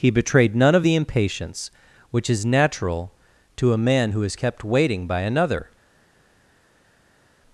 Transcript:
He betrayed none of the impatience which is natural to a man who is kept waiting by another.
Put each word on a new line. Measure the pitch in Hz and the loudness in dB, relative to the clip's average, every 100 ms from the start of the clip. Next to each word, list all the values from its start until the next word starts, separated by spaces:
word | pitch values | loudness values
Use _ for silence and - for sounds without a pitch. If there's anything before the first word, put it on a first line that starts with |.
He | 127 | 4
betrayed | 117 - 139 117 | 2 2 4 4
none | 113 135 | 4 4
of | 175 | 4
the | 165 | 2
impatience | 160 147 120 101 - 85 - - _ _ _ _ | 0 0 -2 -2 -4 -12 -12 -16 _ _ _ _
which | 120 - | -4 -2
is | 113 | -2
natural | 110 131 147 - 92 85 90 _ _ _ _ - | 0 2 0 0 -4 -4 -8 _ _ _ _ -2
to | 127 | 0
a | 113 | 2
man | 117 135 113 | 2 2 0
who | 104 | -2
is | 101 | -4
kept | - 123 - | -2 -6 -4
waiting | 107 123 156 95 90 | -2 0 0 -2 -4
by | 90 | -4
another. | 101 135 170 90 - _ _ _ _ _ _ _ _ _ _ _ _ _ _ _ _ _ _ | -2 -2 0 -2 -6 _ _ _ _ _ _ _ _ _ _ _ _ _ _ _ _ _ _